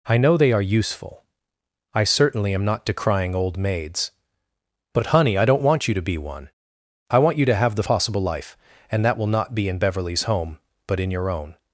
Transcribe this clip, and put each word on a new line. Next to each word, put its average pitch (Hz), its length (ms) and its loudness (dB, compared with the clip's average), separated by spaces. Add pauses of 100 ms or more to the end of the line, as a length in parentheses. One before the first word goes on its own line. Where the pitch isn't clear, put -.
I 117 120 2
know 147 200 4
they 143 140 6
are 107 100 2
useful. - 600 -2 (680)
I 110 100 2
certainly 104 500 2
am 98 120 0
not 107 200 -2
decrying 95 500 0
old 92 220 -2
maids. 90 540 -4 (800)
But, - 140 0
honey, 143 300 2
I 104 80 2
don't 135 160 2
want 139 260 0
you 113 60 0
to 95 80 -2
be 85 160 -4
one! 71 320 -10 (600)
I 123 100 4
want 156 180 2
you 143 80 2
to 123 100 2
have 110 200 0
the 104 80 -2
possible 104 380 -2
life, 82 340 -6 (360)
and 107 120 0
that 117 140 0
will 107 100 -2
not 110 280 -2
be 101 120 0
in 92 100 -4
Beverly's 90 460 -2
home, 82 360 -4 (280)
but 92 120 -2
in 95 120 -2
your 92 180 -4
own. 78 260 -8 (180)